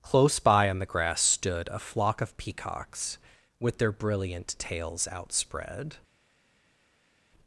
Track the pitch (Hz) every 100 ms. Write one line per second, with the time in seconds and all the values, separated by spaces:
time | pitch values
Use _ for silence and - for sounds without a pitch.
0 | - 131 143 - 120 104 101 95 95 87
1 | 85 80 - - 98 85 85 101 - 117
2 | 104 - 107 - - - - - - -
3 | - - - _ _ _ 117 - 113 101
4 | 107 101 95 87 - - - 85 82 85
5 | 92 90 - - - - - 101 156 -
6 | _ _ _ _ _ _ _ _ _ _
7 | _ _ _ _